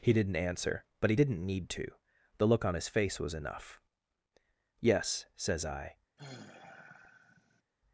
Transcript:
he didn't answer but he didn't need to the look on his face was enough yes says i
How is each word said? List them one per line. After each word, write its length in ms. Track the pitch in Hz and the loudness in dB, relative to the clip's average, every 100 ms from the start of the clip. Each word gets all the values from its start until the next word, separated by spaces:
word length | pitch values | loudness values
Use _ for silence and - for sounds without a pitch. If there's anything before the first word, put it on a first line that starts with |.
he 120 | - | 4
didn't 220 | 110 98 | 4 2
answer 500 | 82 90 90 - 82 _ _ | 0 -2 -2 -4 -4 _ _
but 100 | 107 | 2
he 60 | |
didn't 320 | 110 143 90 | 4 4 2
need 240 | 92 95 82 | -2 -4 -4
to 160 | - - - _ _ _ _ | -8 -8 -10 _ _ _ _
the 100 | 107 | 4
look 180 | 117 | 4
on 100 | 92 | 2
his 140 | 82 - | -2 -2
face 300 | 113 98 - | 0 0 -2
was 160 | 76 | -6
enough 440 | 78 73 - - - _ _ _ _ _ _ _ _ _ _ | -4 -8 -10 -16 -20 _ _ _ _ _ _ _ _ _ _
yes 460 | 113 92 - - - | 2 2 0 -8 -10
says 300 | - - 85 | -8 -4 -4
i 320 | 80 71 76 - _ _ 139 123 104 - - - - - - - _ _ _ _ _ _ _ | -4 -8 -10 -16 _ _ -16 -16 -18 -20 -20 -20 -20 -20 -20 -20 _ _ _ _ _ _ _